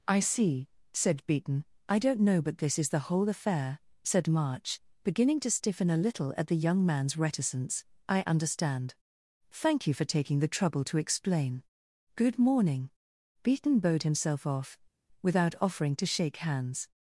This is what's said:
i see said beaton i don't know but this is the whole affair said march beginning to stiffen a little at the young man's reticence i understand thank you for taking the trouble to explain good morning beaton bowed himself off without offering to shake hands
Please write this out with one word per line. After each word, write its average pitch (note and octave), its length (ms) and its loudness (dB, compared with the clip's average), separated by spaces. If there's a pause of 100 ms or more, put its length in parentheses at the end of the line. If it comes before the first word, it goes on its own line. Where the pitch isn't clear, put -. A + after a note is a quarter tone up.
i G3+ 120 4
see D#3 480 0 (260)
said D#3+ 340 -2
beaton C#3+ 360 0 (240)
i G#3 120 2
don't B3+ 220 2
know G3 200 4
but D3+ 160 -4
this D3+ 220 0
is D3+ 100 0
the D3 180 -2
whole F#3+ 220 0
affair D3 500 -2 (240)
said F3+ 240 0
march D3+ 540 -2 (220)
beginning B3 380 2
to A#3+ 100 -4
stiffen - 380 -2
a E3 80 2
little E3 400 -2
at E3+ 100 -2
the F3 80 0
young E3+ 300 2
man's C#3 320 0
reticence C#3+ 680 -4 (240)
i F#3+ 160 2
understand D3+ 680 -2 (560)
thank D#4 360 0
you D3 60 2
for D3+ 120 -2
taking D3 340 0
the D3+ 80 2
trouble D#3 380 0
to - 120 -2
explain D3 680 -2 (520)
good B3 240 0
morning G3 500 2 (540)
beaton C4+ 360 2
bowed E3+ 240 2
himself D3+ 440 -2
off C3+ 300 -4 (440)
without F3 400 2
offering D#3 360 0
to - 80 -2
shake E3 320 -2
hands C3+ 520 -4 (240)